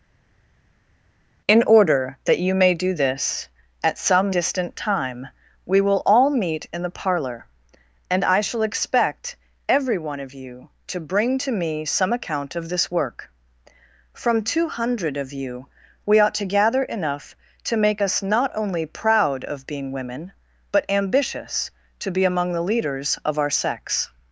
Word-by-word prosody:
"In 220 +3 +7
order 140 -13 +5
that - - +4
you 185 +1 0
may 185 -1 +5
do 185 +2 -1
this, 135 - -1 0.3
at - - +1
some 185 +2 +3
distant 180 0 -1
time, 130 - -3 0.4
we 195 +2 +4
will 200 -1 +2
all 250 +7 +6
meet 180 - -2
in 170 +1 -6
the 180 - -3
parlor, 145 - -3 0.6
and 185 +1 +2
I 185 +3 +4
shall 225 +2 -2
expect 220 - 0 0.3
every 260 -7 +2
one 150 -4 -6
of 135 0 -10
you 125 -1 -13 0.2
to 180 - -5
bring 210 - 0
to 270 -1 -2
me 160 -7 -2
some 185 +8 +1
account 150 - -4
of 165 0 -5
this 175 -1 0
work. 145 - -3 0.8
From 225 -2 0
two 325 +8 0
hundred 230 - -2
of 140 0 -6
you, 130 -1 -7 0.4
we 210 +1 +6
ought 210 0 +4
to 200 -2 -3
gather 225 +6 +3
enough 150 - -5 0.3
to 220 -2 +1
make 210 -1 +2
us 200 0 +2
not 220 +7 +1
only 195 -7 -2
proud 200 -6 +1
of 140 -2 -8
being 140 -2 -6
women, 135 +7 -8 0.4
but - - +2
ambitious 200 +8 0 0.3
to 195 - -4
be 190 +1 +2
among 180 -1 +1
the 170 0 -2
leaders 145 -11 -1
of 150 0 -1
our 145 0 +1
sex." - - -1
185 Hz, 160 wpm, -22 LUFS, 145-210 Hz, 0.8 s, In